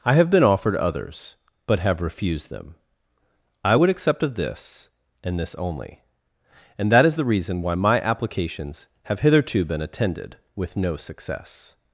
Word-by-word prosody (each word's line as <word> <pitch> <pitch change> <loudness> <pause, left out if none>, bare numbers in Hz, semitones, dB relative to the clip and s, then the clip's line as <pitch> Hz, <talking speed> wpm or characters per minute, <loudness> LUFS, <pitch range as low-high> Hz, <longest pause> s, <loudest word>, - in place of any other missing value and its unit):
I 125 +3 +4
have 170 +2 +6
been 190 -2 +7
offered 100 - +4
others, - - -5 0.3
but - - +3
have - - 0
refused 85 -2 -4
them. - - -14 0.9
I 110 +4 +5
would 170 +9 +6
accept 165 -5 0
of 140 -6 -1
this, - - -7 0.3
and 90 -1 -3
this 85 - -6
only; 90 -6 -8 0.7
and 105 +1 -1
that 120 +3 +8
is 165 -1 +3
the 155 -3 -1
reason 95 -6 -1
why 85 -1 -2
my 105 +6 +3
applications 85 -9 -4 0.2
have 105 - -4
hitherto 150 -10 +4
been 80 -1 -5
attended 75 - -5 0.2
with 90 -2 -7
no 90 -6 -2
success. - - -10
100 Hz, 160 wpm, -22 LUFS, 85-130 Hz, 0.9 s, that